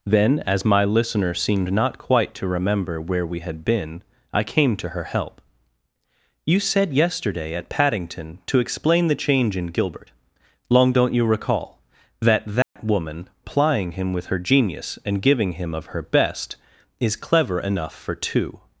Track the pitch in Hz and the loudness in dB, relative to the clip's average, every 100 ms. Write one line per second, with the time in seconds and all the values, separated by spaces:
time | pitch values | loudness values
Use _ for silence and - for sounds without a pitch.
0 | - 104 107 151 95 98 107 101 101 110 | 4 4 6 2 0 0 4 4 4 2
1 | 117 107 90 87 - 101 90 98 123 - | 0 -2 -2 -2 -2 0 0 0 -2 -4
2 | - 127 90 - 95 90 95 104 87 82 | 2 2 2 -4 -4 -2 0 0 -2 -6
3 | 82 90 85 85 82 80 80 117 78 82 | -2 -2 -2 -4 -6 -4 -2 -2 -2 -12
4 | _ _ _ - 110 - 139 101 85 85 | _ _ _ -4 0 2 2 0 -4 -6
5 | 80 113 78 - _ _ _ _ _ _ | -4 -4 -4 -12 _ _ _ _ _ _
6 | _ _ _ _ - 185 - 196 196 139 | _ _ _ _ 0 0 2 0 2 2
7 | 175 - 107 85 78 85 - - 143 107 | 0 0 -4 -4 -4 -6 -6 0 0 0
8 | 85 - 80 87 - 127 120 - 151 170 | -6 -8 -12 -12 0 0 2 -2 0 2
9 | 170 147 - 135 120 92 85 85 95 80 | 2 0 0 2 2 0 -2 -2 -4 -6
10 | - _ _ _ _ _ _ 123 127 123 | -18 _ _ _ _ _ _ 4 6 4
11 | 123 120 113 107 - 104 82 _ _ _ | 2 2 2 0 0 -2 -4 _ _ _
12 | _ _ 113 110 110 104 - - 110 101 | _ _ 2 2 0 -2 -2 -4 0 0
13 | 80 80 95 _ - 143 156 123 90 82 | -2 -10 -12 _ -4 0 2 2 -2 -2
14 | 92 92 - 92 90 139 110 73 - - | -2 -2 -2 -4 2 2 2 -4 -10 -8
15 | - 101 117 135 95 80 85 80 - 85 | -4 0 2 2 0 -2 -4 -4 -6 -8
16 | 76 147 90 - - - _ _ _ _ | 0 0 0 -4 -12 -14 _ _ _ _
17 | 113 - - 165 123 90 101 95 78 - | -4 -4 0 0 0 -2 -2 -4 -4 -8
18 | - 85 - 127 85 - _ _ | -8 -6 -2 -2 -2 -8 _ _